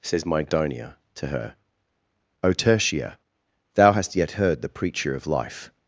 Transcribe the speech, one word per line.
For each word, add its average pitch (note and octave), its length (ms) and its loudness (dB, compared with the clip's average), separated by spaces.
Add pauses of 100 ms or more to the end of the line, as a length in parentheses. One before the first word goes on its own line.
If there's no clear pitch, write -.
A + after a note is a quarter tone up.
Says E2 220 -4
Mygdonia D2+ 720 -2 (200)
to D2 120 -8
her," A#1 280 -8 (880)
O F#2 100 4
Tertia, F2+ 640 0 (580)
thou G2+ 180 8
hast G2+ 240 -4
yet E2+ 160 0
heard F2 300 0
the C2 80 -8
preacher - 460 -6
of C2+ 120 -10
life! - 440 -6 (160)